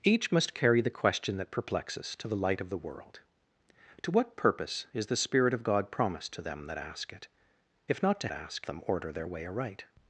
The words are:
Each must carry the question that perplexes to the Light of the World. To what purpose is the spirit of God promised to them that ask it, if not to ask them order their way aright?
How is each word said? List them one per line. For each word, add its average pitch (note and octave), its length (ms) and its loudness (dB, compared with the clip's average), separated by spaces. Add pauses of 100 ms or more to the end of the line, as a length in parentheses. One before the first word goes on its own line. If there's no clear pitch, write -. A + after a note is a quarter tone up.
Each A3+ 280 4
must - 240 2
carry A#2+ 260 6
the A#2+ 80 0
question - 480 0
that F#2+ 140 -6
perplexes - 640 -4
to - 100 -10
the A2 80 -2
Light F#2+ 240 0
of F#2 100 -8
the F#2+ 80 -4
World. D#2 420 -12 (800)
To - 100 -4
what F3 240 2
purpose - 600 2
is A2 100 0
the B2 100 0
spirit B2+ 380 4
of A#2 100 -4
God G2+ 280 2
promised F#2+ 420 -2
to - 80 -10
them D2 240 -8
that D2+ 120 -8
ask D2+ 360 -10
it, - 140 -16 (600)
if - 140 0
not G3+ 200 2
to - 100 -4
ask D2+ 360 -10
them D#2 220 -6
order D#2+ 260 -2
their D#2+ 140 -6
way E2+ 180 -6
aright? G2 400 -6 (240)